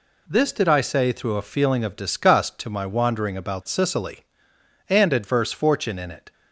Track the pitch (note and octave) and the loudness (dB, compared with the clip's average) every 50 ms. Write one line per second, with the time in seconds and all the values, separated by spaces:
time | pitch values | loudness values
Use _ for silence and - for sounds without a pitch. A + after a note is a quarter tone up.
0 | _ _ _ _ _ - D3+ A3+ C#4 C4+ - - F#3+ F3 D3+ C#3+ A#2+ - - C#3 | _ _ _ _ _ -2 0 0 0 0 0 0 2 4 4 2 2 0 0 2
1 | B2+ B2+ A#2+ - - A#2+ G#2+ G#2 - - - C#3 C#3 C3+ C3 B2 A2+ G#2 G2 - | 2 2 0 -2 -4 -2 -2 -2 -4 -4 -2 0 2 2 2 0 -2 -4 -6 -6
2 | G2+ F#2 - - - F#3+ D#3 G#2 F#2 - _ - - A2+ G#2 G2+ F#2+ F#2+ G2 A#2 | -8 -6 -6 2 4 6 6 6 2 -2 _ -10 -10 -6 -6 -6 -6 -4 -2 0
3 | A#2+ A#2+ A#2 A2 G#2+ G2+ F#2+ F#2+ F2+ G#2 G2 F#2+ - - - - F#3 F3+ - B2 | 0 0 0 -2 -4 -4 -4 -6 -6 -6 -6 -6 -6 -6 -2 -2 -2 0 -2 -4
4 | F#2 E2+ - - _ _ _ _ _ _ _ _ _ _ _ _ _ _ F#3+ G#3 | -6 -6 -10 -14 _ _ _ _ _ _ _ _ _ _ _ _ _ _ 2 2
5 | G#3 E3+ C#3+ A#2+ G2+ - C3 A#2+ A2 - - - D3+ D#3 D3 - - A#2 G#2 F2+ | 4 4 2 0 0 0 0 0 0 -2 -4 0 2 2 2 2 -2 -6 -6 -6
6 | F2+ F2 E2 - _ - _ _ _ _ | -8 -10 -10 -14 _ -20 _ _ _ _